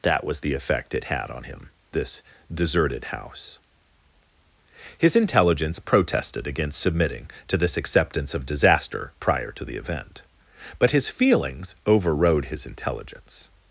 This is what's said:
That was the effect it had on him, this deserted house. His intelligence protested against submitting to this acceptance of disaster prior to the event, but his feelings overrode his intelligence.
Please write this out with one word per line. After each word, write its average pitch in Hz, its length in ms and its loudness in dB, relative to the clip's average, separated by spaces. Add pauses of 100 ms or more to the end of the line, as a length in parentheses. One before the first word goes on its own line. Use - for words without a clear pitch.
That 78 220 2
was 73 160 -4
the 73 140 -2
effect - 420 -4
it - 100 -4
had 60 240 -4
on 60 160 -12
him, - 260 -16 (220)
this - 300 -4 (320)
deserted 78 520 0
house. - 540 -14 (1400)
His 160 180 4
intelligence 87 640 4
protested - 720 0
against 73 320 -2
submitting 82 500 0 (180)
to 92 100 0
this 82 180 0
acceptance 78 580 0
of 69 120 -4
disaster 76 720 2
prior 60 340 -2
to - 120 -10
the 62 120 -8
event, 65 460 -10 (560)
but 123 140 4
his 143 160 2
feelings 73 680 0 (120)
overrode 85 600 4
his 62 200 -8
intelligence. - 840 -10 (200)